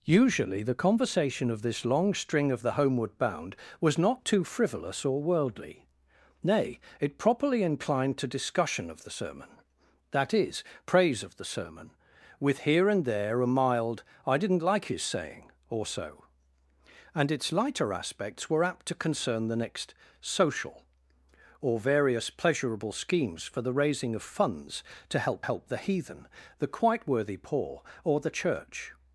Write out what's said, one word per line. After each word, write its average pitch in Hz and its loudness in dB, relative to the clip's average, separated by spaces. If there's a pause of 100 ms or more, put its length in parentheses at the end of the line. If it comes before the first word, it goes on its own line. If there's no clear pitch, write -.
Usually 151 4
the 120 -2
conversation 180 2
of 110 -4
this 113 -4
long 160 2
string 143 0
of 117 -2
the 117 0
homeward 127 0
bound 98 -2 (240)
was 160 4
not 185 2
too 196 4
frivolous 92 -4
or 139 2
worldly; 135 -2 (560)
nay, - 2 (200)
it 143 -2
properly 247 2
inclined 139 0
to - -6
discussion 127 -2
of 80 -16
the - -14
sermon; 69 -12 (500)
that 139 0
is, 202 0 (240)
praise 165 4
of 98 -14
the 92 -12
sermon, 82 -10 (480)
with 139 2
here 170 4
and 196 2
there 110 0
a 123 4
mild 123 2 (220)
"I 135 4
didn't 180 2
like 196 0
his - -4
saying" - -6 (180)
or 110 -2
so; - -10 (880)
and 143 2
its 151 -2
lighter 165 0
aspects - -8
were 156 2
apt 180 -4
to - -6
concern 113 0
the 113 0
next - -6 (260)
"Social," - 0 (760)
or 117 0
various 135 2
pleasurable 113 -2
schemes 110 -2
for - -8
the 123 -2
raising 135 0
of 104 -6
funds 78 -2 (240)
to 147 -2
help - -2
help - -6
the 117 -4
heathen, 180 -4 (300)
the 143 0
quite 226 0
worthy 107 0
poor, 92 -4 (220)
or 151 2
the 160 -4
church. - -4 (220)